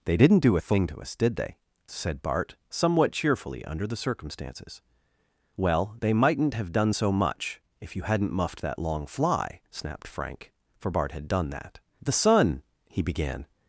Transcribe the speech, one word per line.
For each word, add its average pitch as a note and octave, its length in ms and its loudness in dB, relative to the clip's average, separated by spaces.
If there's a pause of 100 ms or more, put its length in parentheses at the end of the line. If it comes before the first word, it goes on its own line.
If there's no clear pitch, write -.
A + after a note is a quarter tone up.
"They E2+ 120 2
didn't F3 220 8
do A2 180 6
a D#2+ 40 2
thing G2 280 2
to - 140 -10
us, - 120 -14
did A2+ 220 0
they?" - 220 -8 (280)
said - 360 -8
Bart, D#2+ 340 -4 (140)
somewhat E3+ 420 2
cheerfully G#2+ 540 -2
under D#2+ 200 -4
the A2+ 120 -6
circumstances. - 800 -8 (760)
"Well, F#2+ 420 2
they A2 140 2
mightn't C#3 400 2
have G2+ 180 -4
done G#2+ 220 2
so G2+ 200 0
much - 520 -2 (180)
if - 140 -16
you F2 80 -6
hadn't G2+ 300 0
muffed F2+ 280 -4
that D2 160 -4
long D#2 300 -4
fly," B2+ 540 -4 (100)
snapped - 360 -10
Frank, - 460 -10 (240)
for - 140 -6
Bart E2 240 0
had D2+ 160 -10
done F2 220 2
that. - 280 -12 (240)
"The C#3+ 80 -2
sun" C3 520 4 (260)
he F#2+ 140 -2
began. D2 440 -4 (220)